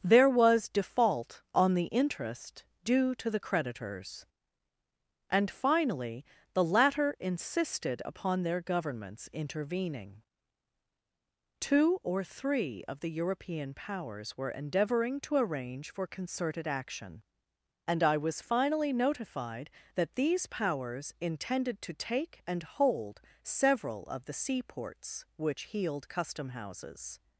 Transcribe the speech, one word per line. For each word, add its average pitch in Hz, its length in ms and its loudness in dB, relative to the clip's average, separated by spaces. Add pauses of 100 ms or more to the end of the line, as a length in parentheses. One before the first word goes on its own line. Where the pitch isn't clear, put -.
There 240 260 10
was 226 380 6
default 190 760 0 (100)
on 185 220 6
the 175 100 2
interest - 800 -2 (180)
due 254 320 2
to - 140 -4
the 208 100 0
creditors; 117 840 -4 (1040)
and 196 220 2
finally 170 760 0 (300)
the 185 80 6
latter 277 560 4
insisted 180 840 -2
upon 185 380 -2
their 175 200 0
governments 135 720 -4
intervening. 147 920 -6 (1400)
Two 311 420 4
or 185 220 -2
three 185 640 -2
of 135 140 -8
the 165 100 -4
European 160 640 -4
powers 120 600 -8
were 131 140 -4
endeavoring 214 680 0
to - 160 -4
arrange 143 560 -2
for 190 160 -4
concerted 170 600 -4
action, 131 540 -6 (640)
and 170 160 2
I 151 160 6
was 156 240 -2
finally 285 520 0
notified 175 760 -2 (240)
that 170 220 0
these 330 300 2
powers 139 760 -2
intended 233 580 -2
to - 140 -8
take - 520 -4
and 180 180 -2
hold 151 580 0 (200)
several 147 640 0
of 131 220 -8
the 143 80 -8
seaports - 880 -8 (140)
which 151 340 -4
healed 165 380 -4
custom 151 400 -4
houses. 101 680 -12 (220)